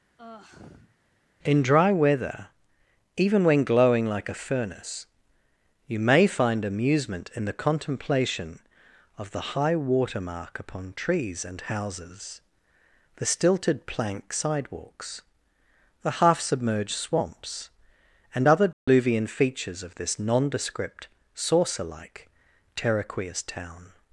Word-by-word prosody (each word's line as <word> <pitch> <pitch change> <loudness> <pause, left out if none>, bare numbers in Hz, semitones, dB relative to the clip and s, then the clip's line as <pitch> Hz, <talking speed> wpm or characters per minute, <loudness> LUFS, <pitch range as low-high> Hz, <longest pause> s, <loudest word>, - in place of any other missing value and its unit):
In 145 -2 +4
dry 155 +9 +6
weather, 145 - +1 0.7
even 195 +1 +4
when 145 -4 +5
glowing 120 -1 +5
like 105 -2 -4
a - - -6
furnace, 120 -10 -6 0.8
you 115 - -5
may 135 - +7
find 115 - 0
amusement 110 - -1
in 110 -3 -5
the 100 - -6
contemplation 135 - -2 0.6
of - - -12
the - - -6
high 155 +4 +2
water 130 - 0
mark 85 -1 -10
upon 95 0 -13
trees 115 - -3
and 90 +1 -12
houses, 100 -3 -8 0.7
the - - -7
stilted 175 -1 +2
plank 105 -5 -6
sidewalks, 150 -4 -5 0.8
the - - -3
half 170 -1 +7
submerged 110 -7 -1
swamps, 105 - -4 0.7
and 130 +4 +2
other 160 +7 +7
diluvian 130 - +3
features 120 -7 -2
of 90 0 -14
this 85 +1 -3
nondescript, 125 +5 -2 0.3
saucer 165 - +1
like, 80 +1 -16 0.5
terraqueous 100 -4 -3
town. 85 +1 -13
120 Hz, 110 wpm, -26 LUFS, 100-145 Hz, 0.8 s, may